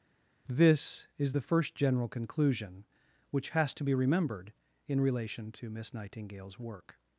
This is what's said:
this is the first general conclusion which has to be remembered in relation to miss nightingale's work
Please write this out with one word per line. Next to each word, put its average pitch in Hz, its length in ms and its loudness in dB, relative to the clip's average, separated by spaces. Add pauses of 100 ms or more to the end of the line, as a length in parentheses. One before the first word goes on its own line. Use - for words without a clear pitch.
(480)
this 151 680 4
is 139 140 0
the 135 100 0
first 165 340 0
general 127 320 2
conclusion 113 760 -2 (460)
which 139 200 -2
has 156 240 0
to 151 100 -4
be 135 100 2
remembered 127 580 0 (340)
in 135 140 0
relation 117 520 -2
to 113 180 -10
miss 110 240 -8
nightingale's 101 640 -10
work 113 400 -10 (200)